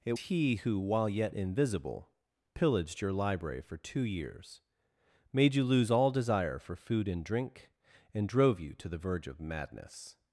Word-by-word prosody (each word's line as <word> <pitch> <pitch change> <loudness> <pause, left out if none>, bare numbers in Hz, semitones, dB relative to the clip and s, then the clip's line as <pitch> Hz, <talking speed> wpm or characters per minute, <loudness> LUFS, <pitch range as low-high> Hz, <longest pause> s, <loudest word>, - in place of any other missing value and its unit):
It 120 - -1
he 145 - +1
who, 105 -1 -1
while 110 +2 +1
yet 110 +1 -1
invisible, 100 +2 -2 0.4
pillaged 85 +2 +1
your 100 -1 0
library 95 -9 -2
for - - -12
two 135 - -5
years, 90 - -7 0.7
made 140 +1 +6
you 140 -1 +4
lose 125 -2 +4
all 130 +4 +6
desire 115 -9 0
for 85 - -10
food 110 +2 -2
and 85 -3 -3
drink, 120 +7 -4 0.4
and 105 -1 -1
drove 130 -3 +5
you 75 -3 -10
to - - -11
the 85 - -7
verge 90 -3 -4
of 65 +3 -13
madness. 80 -2 -10
105 Hz, 170 wpm, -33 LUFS, 90-120 Hz, 0.7 s, made